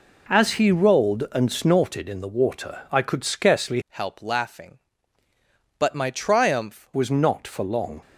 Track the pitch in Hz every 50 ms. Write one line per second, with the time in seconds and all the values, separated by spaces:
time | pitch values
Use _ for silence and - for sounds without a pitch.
0 | _ _ _ _ _ - 185 208 226 - - - 220 202 185 165 185 214 196 147
1 | 110 104 104 110 - - - 135 127 117 - - - 160 175 185 147 - - -
2 | 82 95 101 92 95 101 104 120 131 110 - - - - - - - - - 135
3 | - - - 135 - - - - - 202 151 - - - 123 127 - _ - -
4 | 104 95 _ - 104 107 117 120 120 110 - - 85 90 - 127 _ _ _ _
5 | _ _ _ _ _ _ _ _ _ _ _ _ _ _ _ _ 147 143 - 143
6 | 135 131 127 - - - 208 233 254 208 143 120 110 107 - - _ _ - 131
7 | 131 123 139 139 151 151 - - - - - - 101 95 110 120 98 76 76 78
8 | - _ _